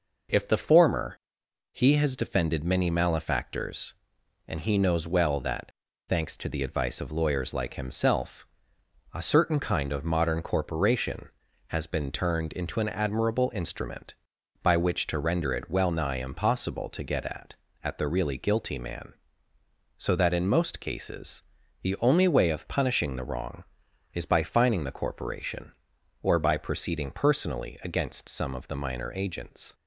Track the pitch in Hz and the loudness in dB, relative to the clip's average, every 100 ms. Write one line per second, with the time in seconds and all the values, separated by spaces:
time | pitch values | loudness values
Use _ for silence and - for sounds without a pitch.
0 | _ _ _ 101 - 107 - 160 156 69 | _ _ _ 0 2 0 6 8 8 4
1 | 55 - _ _ _ _ _ - 127 147 | -4 -10 _ _ _ _ _ 2 4 6
2 | 147 127 113 92 82 78 82 92 90 85 | 2 0 0 2 2 2 2 2 2 2
3 | 87 82 - 65 - 62 52 - - - | 2 2 0 -4 -2 -6 -4 -4 -6 -8
4 | _ _ _ _ - 80 85 101 95 85 | _ _ _ _ -8 -6 0 2 4 2
5 | 82 87 80 73 65 58 - _ _ _ | 2 2 2 2 -2 -6 -10 _ _ _
6 | _ 87 78 - - 69 67 69 64 - | _ -2 -2 -4 -6 -4 -2 -2 -2 -2
7 | 67 78 80 69 65 67 62 - 65 - | -4 0 0 0 -2 -4 -6 -6 -4 0
8 | 135 80 - - - _ _ _ _ _ | 2 0 -4 -12 -20 _ _ _ _ _
9 | - 85 - 151 - 76 - 85 69 71 | -12 -4 2 2 2 -2 0 0 0 -2
10 | 78 80 82 80 - 82 - 78 101 123 | 0 2 2 0 0 -2 0 0 2 2
11 | - - - _ _ _ _ 82 80 80 | -2 -6 -12 _ _ _ _ -4 -2 -2
12 | 71 - 90 82 80 - 87 - 107 101 | -2 -2 0 0 -2 -4 -4 -2 -4 -2
13 | 107 110 113 120 127 104 82 - 58 - | -2 0 0 0 -2 -2 -4 -4 -6 -6
14 | - - _ _ _ _ 90 85 87 87 | -12 -20 _ _ _ _ 4 4 4 0
15 | - 76 76 87 71 62 - 90 92 80 | -2 0 0 0 0 -4 -2 0 2 0
16 | 73 65 65 - 107 123 - - 50 - | -2 -2 -6 0 0 0 -2 -4 -6 -8
17 | 71 71 - - - - _ _ 73 - | -4 -2 -4 -10 -14 -20 _ _ -8 -2
18 | 76 90 80 65 - 110 - 65 60 57 | 0 2 0 0 0 0 -2 -6 -6 -8
19 | - - _ _ _ _ _ _ _ _ | -12 -20 _ _ _ _ _ _ _ _
20 | - 87 87 87 92 135 170 - - 57 | 0 4 4 4 2 2 0 -4 -6 -6
21 | - 50 - - _ _ _ _ 92 95 | -8 -6 -4 -6 _ _ _ _ -4 2
22 | 120 170 185 139 87 78 - - 131 - | 4 4 4 4 4 0 -4 -2 0 0
23 | 73 64 64 62 57 - - _ _ _ | -2 -4 -4 -6 -6 -10 -18 _ _ _
24 | _ 87 - 85 80 - 123 95 69 - | _ -6 0 0 2 2 4 2 -2 -4
25 | 62 - 58 50 - - - _ _ _ | -6 -4 -6 -6 -8 -10 -14 _ _ _
26 | _ _ 98 85 80 78 - 78 - 78 | _ _ 2 2 2 0 0 -2 0 -2
27 | 69 - 143 147 85 62 58 - 87 90 | -4 0 2 2 -2 -4 -6 -8 -4 -2
28 | 69 - - - 73 65 - 71 69 62 | -2 -6 -4 -4 -2 -4 -6 -4 -4 -4
29 | 58 73 98 - 57 - - - | -6 -4 -4 -6 -10 -6 -6 -6